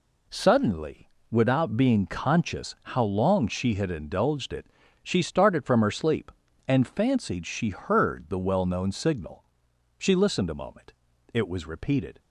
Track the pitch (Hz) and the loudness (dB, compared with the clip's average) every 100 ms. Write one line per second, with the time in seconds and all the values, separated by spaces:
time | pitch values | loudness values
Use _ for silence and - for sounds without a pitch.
0 | _ _ _ - 185 262 240 80 76 - | _ _ _ 0 4 4 2 -2 -8 -12
1 | - _ _ 110 113 131 131 113 131 110 | -20 _ _ 2 2 2 0 2 4 4
2 | 95 - 131 170 - - - - - 131 | 2 -2 2 2 0 -8 -10 -16 -8 -2
3 | 107 98 139 202 107 - 123 101 95 82 | 0 2 2 2 0 -2 -2 -2 -4 -6
4 | 76 90 127 151 - 85 - _ _ _ | -4 -2 0 -2 -8 -12 -12 _ _ _
5 | - 180 - - 208 170 - 120 104 - | -2 -2 0 4 4 4 2 4 4 2
6 | 156 147 - _ _ _ - 131 120 - | 0 0 -4 _ _ _ 0 2 2 0
7 | 233 269 - 90 85 - 110 92 - 214 | 0 0 -2 -6 -6 -4 -4 -6 0 2
8 | 107 64 69 92 92 95 90 90 95 - | 2 -2 -6 -4 0 0 0 -2 -4 -2
9 | 160 135 78 - _ _ _ _ _ _ | -2 -2 -8 -16 _ _ _ _ _ _
10 | - 185 202 - 87 76 65 - - _ | 0 2 2 0 -4 -4 -10 -14 -20 _
11 | _ _ _ 117 95 92 80 82 - 139 | _ _ _ -2 -2 -6 -8 -10 -2 -2
12 | 90 - _ | -2 -14 _